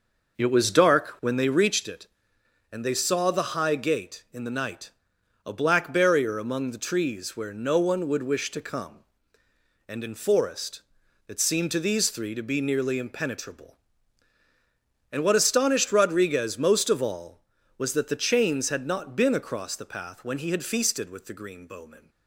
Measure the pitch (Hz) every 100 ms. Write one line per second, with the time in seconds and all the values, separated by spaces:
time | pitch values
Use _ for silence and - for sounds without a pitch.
0 | _ _ _ - 120 123 110 98 175 151
1 | - - 120 127 135 139 202 - - 87
2 | - _ _ _ _ _ _ 110 123 127
3 | - 180 180 180 147 160 156 147 131 139
4 | 90 - _ 120 120 127 127 87 - _
5 | _ _ _ _ - 101 151 175 170 175
6 | 180 160 117 107 113 131 131 117 - 180
7 | 156 101 90 - 107 104 127 160 175 185
8 | 160 147 131 143 - 151 - 139 85 -
9 | _ _ _ _ _ _ _ _ - 110
10 | 117 110 - 202 101 82 - - _ _
11 | _ _ - 104 - 165 170 165 180 214
12 | - - 107 113 113 143 139 135 131 131
13 | 120 - 151 110 - 85 - _ _ _
14 | _ _ _ _ _ _ _ _ _ _
15 | _ 135 165 208 - 247 269 262 - 208
16 | 196 165 180 143 113 104 160 208 - 165
17 | 123 87 85 85 _ _ _ - 131 147
18 | - 143 - 240 214 139 127 143 131 185
19 | 147 127 262 190 - 110 92 - 107 104
20 | 87 92 120 135 165 175 143 226 226 -
21 | 92 95 - 104 104 90 87 92 82 113
22 | _ _